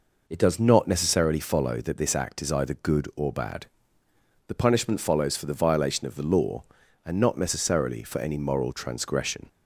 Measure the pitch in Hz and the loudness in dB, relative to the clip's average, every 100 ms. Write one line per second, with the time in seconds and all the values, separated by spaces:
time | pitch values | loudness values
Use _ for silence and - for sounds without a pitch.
0 | _ _ _ 85 95 87 117 113 - 92 | _ _ _ 2 2 4 6 6 6 0
1 | 90 90 80 80 - 82 64 58 67 73 | 2 2 2 0 0 -2 0 -4 -6 -4
2 | 76 73 65 - 71 71 65 71 - 73 | -2 -2 -4 -8 -4 -2 -2 -4 2 0
3 | 69 - 71 64 55 - - _ _ _ | 0 -4 -4 -4 -6 -8 -14 _ _ _
4 | _ _ _ _ _ - 120 120 - 107 | _ _ _ _ _ 0 4 4 2 -2
5 | - 78 71 - 71 73 82 78 71 - | 2 2 2 -2 -6 0 2 4 2 -2
6 | 62 - 76 90 53 - - _ _ _ | -6 -6 2 2 2 -6 -12 _ _ _
7 | 80 90 120 - 90 - - 85 64 57 | -6 2 2 2 -4 -2 0 0 0 -6
8 | 53 - 67 73 71 69 64 - - 60 | -8 -6 -4 -4 -2 -2 -2 -6 -8 -8
9 | - 69 - - - _ | -4 -4 -4 -10 -14 _